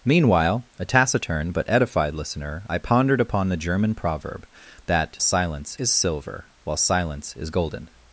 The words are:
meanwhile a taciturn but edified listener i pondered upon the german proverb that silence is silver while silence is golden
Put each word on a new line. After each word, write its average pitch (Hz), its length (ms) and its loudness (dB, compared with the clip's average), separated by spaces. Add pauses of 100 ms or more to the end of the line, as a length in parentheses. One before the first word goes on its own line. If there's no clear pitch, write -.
meanwhile 117 600 4 (140)
a 92 60 -4
taciturn 90 640 2
but 90 180 -2
edified 85 460 2
listener 76 520 -8
i 87 120 -4
pondered 127 420 2
upon 98 280 0
the 87 120 -2
german 95 320 0
proverb - 540 -6 (400)
that 82 340 0
silence 82 580 -2
is 127 140 -2
silver - 540 -4 (180)
while 76 140 -4
silence 82 580 -2
is 80 140 -6
golden 78 420 -2 (220)